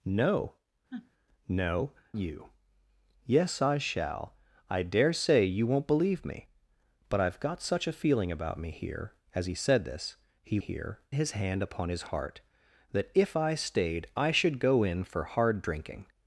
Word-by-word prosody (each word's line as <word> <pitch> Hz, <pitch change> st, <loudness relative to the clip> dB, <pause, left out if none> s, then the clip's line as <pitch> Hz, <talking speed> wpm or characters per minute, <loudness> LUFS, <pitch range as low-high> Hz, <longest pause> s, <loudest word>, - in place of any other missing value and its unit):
"No; -, -, +1 dB, 0.9 s
no, 90 Hz, -, -1 dB, 0.2 s
you." 85 Hz, -7 st, -7 dB, 0.7 s
"Yes, 150 Hz, +4 st, +3 dB
I 145 Hz, +2 st, +4 dB
shall. 140 Hz, -, -3 dB, 0.3 s
I 90 Hz, 0 st, 0 dB
dare 145 Hz, -, +4 dB
say 165 Hz, -10 st, +5 dB
you 100 Hz, +5 st, +1 dB
won't 140 Hz, +3 st, +2 dB
believe 175 Hz, +4 st, +2 dB
me, -, -, -10 dB, 0.6 s
but 100 Hz, -, +1 dB
I've 90 Hz, -1 st, 0 dB
got 175 Hz, 0 st, -4 dB
such 175 Hz, -1 st, -1 dB
a 165 Hz, -, -1 dB
feeling 140 Hz, -, +1 dB
about 80 Hz, -1 st, -5 dB
me 80 Hz, 0 st, -7 dB
here" 80 Hz, -, -8 dB, 0.2 s
as 90 Hz, 0 st, -2 dB
he 90 Hz, -, -4 dB
said -, -, +3 dB
this -, -, -7 dB, 0.3 s
he 105 Hz, -2 st, -1 dB
here 105 Hz, +2 st, -6 dB, 0.2 s
his 155 Hz, +1 st, 0 dB
hand 95 Hz, -1 st, -2 dB
upon 90 Hz, -2 st, -4 dB
his 90 Hz, -1 st, -3 dB
heart, -, -, -6 dB, 0.5 s
"that 100 Hz, -, -1 dB
if 195 Hz, -3 st, +4 dB
I 155 Hz, 0 st, +2 dB
stayed 85 Hz, -, -1 dB
I 150 Hz, +3 st, +3 dB
should 160 Hz, -4 st, +4 dB
go 130 Hz, -2 st, +5 dB
in 90 Hz, -1 st, -1 dB
for -, -, -4 dB
hard 115 Hz, -4 st, +2 dB
drinking. 80 Hz, -2 st, -7 dB
110 Hz, 160 wpm, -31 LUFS, 90-150 Hz, 0.9 s, say